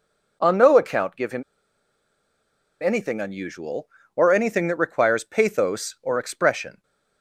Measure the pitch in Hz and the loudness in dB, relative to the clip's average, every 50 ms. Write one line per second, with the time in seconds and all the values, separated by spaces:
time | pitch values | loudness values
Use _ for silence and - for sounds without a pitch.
0 | _ _ _ _ _ _ _ _ 160 170 180 196 233 294 294 240 - - - 113 | _ _ _ _ _ _ _ _ 0 0 4 6 6 8 6 6 4 2 -4 -4
1 | 95 92 _ - 127 113 131 123 131 _ _ _ _ _ _ _ _ _ _ _ | -4 -4 _ -8 -8 -6 -6 -10 -12 _ _ _ _ _ _ _ _ _ _ _
2 | _ _ _ _ _ _ _ _ _ _ _ _ _ _ _ _ 151 180 233 226 | _ _ _ _ _ _ _ _ _ _ _ _ _ _ _ _ -2 -2 -2 -2
3 | 202 - 117 107 101 98 95 95 95 87 - 90 80 76 73 131 - _ _ _ | -4 -4 -6 -6 -6 -8 -8 -10 -10 -10 -10 -10 -10 -8 -8 -8 -10 _ _ _
4 | _ _ _ - 165 175 180 208 233 226 - 190 170 170 175 156 165 - - - | _ _ _ 2 2 4 4 2 0 -2 -2 -4 -4 -4 -2 -4 -4 -4 0 0
5 | 120 113 113 113 - _ - - 220 208 - - 104 90 98 110 - - - _ | 2 2 2 0 -4 _ 0 0 0 0 2 0 0 0 -2 -6 -8 -12 -14 _
6 | _ 131 123 123 - - - _ 175 170 - - - - - _ _ _ _ _ | _ -6 -6 -6 -6 -10 -6 _ 0 0 0 0 -12 -14 -18 _ _ _ _ _
7 | _ _ _ _ | _ _ _ _